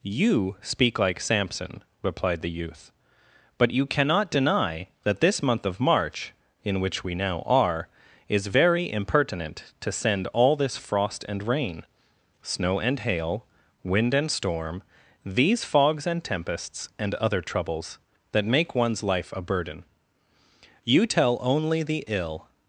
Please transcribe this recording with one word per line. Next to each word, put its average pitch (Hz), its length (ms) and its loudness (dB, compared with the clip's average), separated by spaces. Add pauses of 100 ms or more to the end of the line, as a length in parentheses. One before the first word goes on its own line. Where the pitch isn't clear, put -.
"You 110 580 2
speak - 360 2
like 92 220 2
Samson!" - 640 -2 (180)
replied 87 400 -2
the 87 80 -4
youth; 82 420 -8 (680)
"but 120 100 6
you 131 160 0
cannot 156 460 0
deny 131 560 0 (160)
that 104 160 0
this 175 240 2
month 123 200 0
of 90 160 -4
March, 123 540 0 (300)
in 95 180 0
which 95 220 -2
we 90 100 -4
now 92 280 -2
are, 98 460 2 (400)
is 101 300 0
very 170 340 4
impertinent 101 920 -2
to 101 100 -2
send 98 360 0
all 127 280 4
this 143 220 -2
frost - 500 -2
and 101 180 -4
rain, 113 380 -2 (580)
snow 92 380 -2
and 120 200 0
hail, 90 460 -2 (380)
wind 110 300 2
and 151 180 0
storm, 82 500 -4 (440)
these 135 400 2
fogs 147 400 2
and 170 180 -2
tempests - 640 -6 (100)
and 98 180 -2
other 104 260 0
troubles, 82 560 -4 (340)
that 104 140 0
make 143 280 0
one's 117 300 0
life 92 300 -2
a 95 80 -6
burden." 85 420 -4 (1040)
"You 151 200 6
tell 127 360 2
only 156 400 2
the 156 260 -4
ill 85 400 -4 (220)